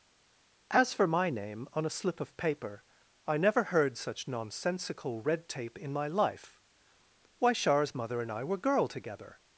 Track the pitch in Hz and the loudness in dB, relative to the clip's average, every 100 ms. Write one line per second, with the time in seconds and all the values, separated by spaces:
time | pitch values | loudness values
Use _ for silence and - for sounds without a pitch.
0 | _ _ _ _ _ _ _ 254 254 - | _ _ _ _ _ _ _ 4 4 4
1 | 180 165 185 117 101 107 123 156 156 - | 4 4 0 -2 -6 -8 -6 -4 -4 -2
2 | 190 - 147 - 170 147 107 104 _ _ | -2 -2 -8 -2 -2 -2 -6 -10 _ _
3 | _ _ - 151 190 226 208 170 139 120 | _ _ -2 2 4 4 2 4 4 0
4 | - 110 - 123 107 - 180 180 - - | -8 -8 -6 -6 -6 -4 -4 -4 -6 -6
5 | 143 113 117 160 - - 117 - 143 143 | -6 -4 -2 -2 -4 -8 -8 -8 -6 -4
6 | 147 185 160 95 - _ _ _ _ _ | -2 2 0 0 -16 _ _ _ _ _
7 | _ _ _ _ 240 233 170 143 147 127 | _ _ _ _ 2 4 2 4 2 -2
8 | 113 120 117 110 143 190 269 277 135 127 | -4 -4 -4 -4 -4 -2 0 2 0 -2
9 | 117 101 98 - _ | -10 -12 -14 -20 _